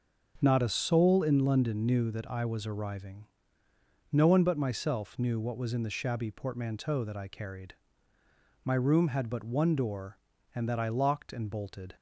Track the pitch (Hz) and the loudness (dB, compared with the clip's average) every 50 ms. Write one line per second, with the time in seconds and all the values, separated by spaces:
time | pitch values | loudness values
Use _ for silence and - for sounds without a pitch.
0 | _ _ _ _ _ _ _ - 139 135 131 131 123 110 - - - - 170 165 | _ _ _ _ _ _ _ 2 4 4 4 4 2 0 -2 -4 0 2 4 6
1 | 175 185 185 190 170 156 143 139 135 135 135 131 123 117 107 107 110 120 123 123 | 6 6 4 4 4 4 4 4 4 4 4 2 2 2 0 0 2 2 2 2
2 | 117 113 107 110 - - 120 120 120 117 113 110 104 110 104 104 107 101 101 98 | 2 0 -2 -6 -6 -6 -4 -4 -2 -2 -4 -4 -4 -6 -4 -4 -4 -4 -6 -8
3 | 95 98 95 101 110 _ _ _ _ _ _ _ _ _ _ _ _ _ _ _ | -10 -12 -14 -16 -18 _ _ _ _ _ _ _ _ _ _ _ _ _ _ _
4 | _ _ - 143 156 165 185 185 175 175 170 147 143 131 120 - - 156 131 110 | _ _ 4 6 6 8 8 6 6 4 2 0 -2 -2 -2 -2 -2 -2 -2 -2
5 | 104 - - - 123 120 117 113 107 120 113 117 127 113 123 120 113 107 - - | -4 -8 -4 -2 -2 0 0 -2 -2 -4 -4 -4 -4 -4 -2 -2 -4 -4 -6 -4
6 | - 127 120 113 120 107 - - - 131 - 120 120 117 110 104 - - 151 135 | -4 -4 -4 -4 -4 -6 -6 -6 -8 -6 -6 -4 -6 -4 -6 -6 -4 -4 -2 -2
7 | 113 104 104 101 98 98 - - 107 95 95 95 95 90 - _ _ _ _ _ | -2 -4 -6 -8 -10 -10 -10 -10 -10 -10 -10 -12 -14 -16 -18 _ _ _ _ _
8 | _ _ _ _ _ _ _ _ _ _ _ _ _ 131 131 127 123 139 151 165 | _ _ _ _ _ _ _ _ _ _ _ _ _ 0 0 2 4 4 4 4
9 | 175 147 120 135 123 113 123 113 107 113 120 143 160 170 160 135 127 110 101 98 | 4 2 0 -2 -4 -4 -6 -6 -6 -4 0 0 2 2 2 2 0 -2 -4 -6
10 | 95 98 - _ _ _ _ _ _ _ _ 123 117 113 120 117 113 113 113 123 | -8 -10 -14 _ _ _ _ _ _ _ _ -4 -4 -2 -2 -2 -2 -2 -2 0
11 | 135 139 147 143 - - - 120 110 104 110 110 101 95 - 101 95 92 - _ | 0 0 0 -2 -8 -12 -8 -8 -6 -6 -6 -6 -8 -8 -10 -12 -14 -14 -14 _